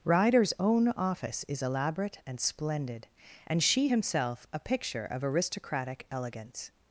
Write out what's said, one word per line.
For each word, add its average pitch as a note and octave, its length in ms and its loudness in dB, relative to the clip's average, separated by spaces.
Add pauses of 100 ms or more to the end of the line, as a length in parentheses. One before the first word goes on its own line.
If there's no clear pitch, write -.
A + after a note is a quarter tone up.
Ryder's G3+ 560 4
own A3+ 300 4
office - 580 -4
is C#3+ 140 -4
elaborate D3 640 -2
and B2+ 140 -8
splendid, C#3+ 680 -4 (400)
and E3 140 2
she C4+ 280 4
himself D#3 680 0
a D3+ 60 -6
picture - 480 -4
of C3 180 -4
aristocratic C3+ 880 -2
elegance. A#2+ 600 -8 (200)